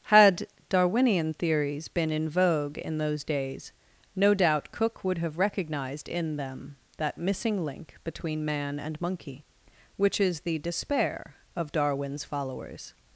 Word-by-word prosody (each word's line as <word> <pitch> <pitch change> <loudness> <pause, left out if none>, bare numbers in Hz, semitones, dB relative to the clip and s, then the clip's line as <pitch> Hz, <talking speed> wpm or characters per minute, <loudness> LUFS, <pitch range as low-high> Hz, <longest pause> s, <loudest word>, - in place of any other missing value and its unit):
Had 205 -4 +8 0.2
Darwinian 185 -2 +4
theories 150 -2 0
been 160 -2 0
in 155 +1 0
vogue 155 -3 +2
in 160 - -4
those 150 -1 -1
days, 135 -3 -3 0.4
no 200 +2 +6
doubt 165 -7 +2
Cook 225 0 -2
would 185 -2 0
have 165 -2 -3
recognized 155 -8 -2
in 160 -3 -2
them 135 0 -8 0.2
that 150 -1 -2
missing 195 +2 0
link 145 0 -8
between 155 -2 -4
man 145 -1 -2
and 150 +1 -6
monkey, 165 -6 -5 0.5
which 200 +1 +3
is 180 -6 +2
the 165 -2 -2
despair 170 - -1 0.2
of 165 -4 -3
Darwin's 140 -1 -1
followers. 135 - -7
155 Hz, 140 wpm, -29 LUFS, 145-180 Hz, 0.5 s, Had